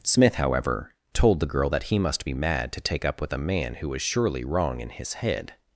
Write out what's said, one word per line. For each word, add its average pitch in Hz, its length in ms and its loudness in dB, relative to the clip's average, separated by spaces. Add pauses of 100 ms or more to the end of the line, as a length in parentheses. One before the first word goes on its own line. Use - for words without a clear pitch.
Smith, - 320 6
however, 64 580 -2 (200)
told 104 260 6
the 80 60 2
girl 69 240 0
that 71 160 0
he 107 160 0
must 80 260 -2
be 71 100 -4
mad 67 400 -2
to - 80 -12
take - 240 -4
up 71 160 -2
with 73 120 -4
a 67 40 -4
man 71 380 -2
who 78 140 -6
was 67 120 -4
surely 85 420 0
wrong 69 380 0
in 58 80 -8
his - 260 -10
head. - 380 -4 (220)